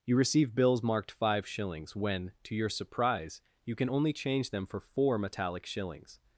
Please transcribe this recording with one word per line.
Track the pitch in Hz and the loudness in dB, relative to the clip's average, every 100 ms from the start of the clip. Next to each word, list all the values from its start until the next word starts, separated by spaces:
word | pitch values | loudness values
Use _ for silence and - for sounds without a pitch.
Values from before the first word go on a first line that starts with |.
You | - | 4
receive | 123 127 151 139 | 4 4 4 2
bills | 113 127 123 | 4 4 4
marked | 117 110 - | 2 0 -2
five | - 110 104 | -2 0 0
shillings, | - - 101 80 80 | -2 -6 -4 -6 -8
when, | 104 104 95 90 - | -4 -2 -2 -6 -12
to | - | -6
your | 110 110 | -2 -2
surprise, | - 98 - 123 110 80 - _ _ | -2 -6 0 0 0 -6 -14 _ _
you | - | -10
can | 110 127 | -2 0
only | 135 156 | 2 0
change | 147 143 135 123 | 0 -2 0 0
them | 101 | -4
for | 95 98 | -4 -8
four | - - 139 113 | -6 0 2 2
metallic | 101 - 92 87 | -2 -4 -4 -4
shillings. | - - 95 71 73 - _ | -8 -6 -6 -8 -16 -20 _